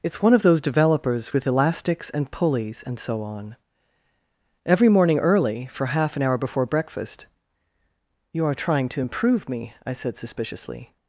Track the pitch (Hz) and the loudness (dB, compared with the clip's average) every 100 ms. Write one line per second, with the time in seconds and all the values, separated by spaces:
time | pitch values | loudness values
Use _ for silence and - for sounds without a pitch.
0 | 170 - 214 240 190 165 143 131 160 156 | -6 0 4 6 6 4 2 2 4 2
1 | 131 120 113 139 135 127 147 170 - 170 | 0 -4 -2 -2 0 2 2 0 -4 -4
2 | - 147 135 - 170 131 107 117 - 120 | -4 -6 -6 -2 0 0 -4 -10 -10 -8
3 | - 110 107 104 104 117 _ _ _ _ | -6 -6 -6 -10 -12 -16 _ _ _ _
4 | _ _ _ _ _ _ - 175 233 196 | _ _ _ _ _ _ 0 4 6 6
5 | 175 151 160 196 123 110 127 - 131 147 | 4 4 4 2 2 -4 -10 -6 -2 0
6 | 156 147 135 127 131 - 127 151 156 - | -2 0 0 0 -2 -2 0 -2 -2 -8
7 | - - - _ _ _ _ _ _ _ | -10 -12 -18 _ _ _ _ _ _ _
8 | _ _ _ 160 156 139 - 147 127 - | _ _ _ -2 -2 -2 0 0 0 -4
9 | 127 - 233 240 - 120 117 - - 131 | -6 0 0 0 -2 -8 -10 -12 -10 -6
10 | 127 - 113 - 113 - - 120 123 _ | -6 -6 -10 -8 -8 -8 -12 -12 -14 _